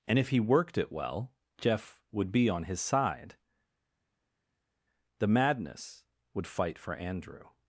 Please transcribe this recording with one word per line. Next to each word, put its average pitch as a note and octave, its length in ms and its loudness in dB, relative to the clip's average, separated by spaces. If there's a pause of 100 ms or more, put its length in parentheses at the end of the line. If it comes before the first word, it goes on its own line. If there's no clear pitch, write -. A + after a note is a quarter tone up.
And A2+ 120 4
if B2+ 100 0
he C3 100 4
worked C3 380 2
it - 140 -2
well, D#2 420 -6 (240)
Jeff - 540 -2
would G2 200 -2
be A#2+ 180 4
on E2+ 140 -2
his F2+ 180 -6
side. - 540 -2 (1800)
The G#2+ 100 0
madness A#2 760 0 (280)
would F#2+ 140 -6
fight F2 300 -4
for - 180 -8
Andrew. F2+ 540 -10 (180)